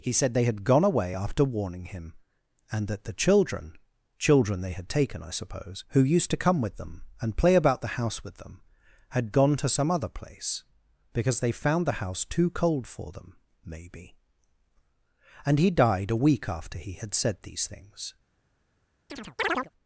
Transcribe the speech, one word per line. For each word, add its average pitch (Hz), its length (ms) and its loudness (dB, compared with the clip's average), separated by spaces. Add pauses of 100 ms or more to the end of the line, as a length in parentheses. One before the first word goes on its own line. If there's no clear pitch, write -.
He 127 100 -4
said 120 220 0
they 120 120 2
had 107 180 -2
gone 127 200 6
away 107 320 0
after 98 300 0
warning 98 400 -4
him, 85 300 -12 (580)
and 107 160 -2
that 101 160 -6
the 107 80 -8
children 98 640 2 (420)
(children 107 440 4
they 92 100 -6
had' 87 160 -10 (120)
taken,' 95 220 -2
I 82 80 -14
suppose) - 600 -10
who 135 120 6
used 160 280 2
to - 140 0
come 175 180 2
with 104 160 -4
them, 82 260 -12 (160)
and 113 160 -4
play 180 180 6
about 147 280 4
the - 180 -6
house 117 240 -4
with 92 120 -14
them, 90 260 -18 (480)
had 117 200 -2
'gone 139 280 6
to 139 100 -2
some 143 220 0
other 135 180 -2
place,' - 560 -12 (480)
because 117 280 -2
'they 120 120 0
found 156 340 0
the 123 140 -2
house 92 240 -6
too 170 280 0
cold 156 360 0
for - 240 -14
them, 90 240 -18 (260)
maybe'; 82 540 -14 (1300)
and 143 120 2
he 180 120 4
died 107 400 2
a 113 120 0
week 151 260 2
after 85 300 -10
he 87 160 -12
had 101 200 -10
said - 280 -4
these 82 260 -10
things. - 460 -16 (1700)